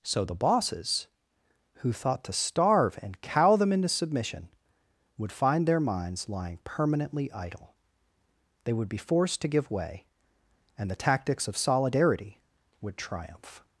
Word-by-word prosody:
So 100 - -1
the 90 -1 -7
bosses, - - +1 0.7
who 125 - -2
thought 130 +4 -3
to - - -9
starve - - +3
and 95 -2 -13
cow 190 +8 +6
them 205 -2 +3
into 190 -2 +1
submission, 120 - -2 0.7
would 110 -3 -6
find 140 +9 +2
their 165 0 +4
minds 90 - -3
lying 90 -4 -8
permanently 150 -2 -2
idle. 90 +1 -12 0.9
They 120 - -1
would 115 -3 -3
be 105 - -6
forced 175 - +1
to 160 - -1
give 150 -4 0
way, 95 -5 -7 0.7
and 100 - -5
the 95 - -5
tactics 135 +2 0
of 105 -1 -7
solidarity 130 -3 +2 0.4
would - - -10
triumph. - - -11
130 Hz, 145 wpm, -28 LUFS, 100-150 Hz, 0.9 s, cow